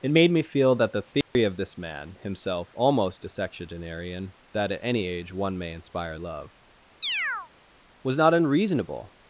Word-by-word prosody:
It 135 - 0
made 165 +2 +8
me 165 -2 +5
feel 135 -4 +4
that 120 - +2
the 105 - -1
theory 125 +2 +1
of 100 -4 0
this 95 0 -6
man, 85 0 -10
himself 95 -3 -5
almost 120 -7 +2
a - - -8
sexagenarian, 85 +2 -8 0.2
that 105 -2 0
at - - -3
any 115 -6 0
age 90 +1 -7
one 95 0 -3
may 85 -2 -7
inspire 85 -1 -8
love, 85 +1 -10 1.5
was 130 +1 -1
not 160 +1 +7
unreasonable! 160 - +2
95 Hz, 160 wpm, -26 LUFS, 85-135 Hz, 1.5 s, made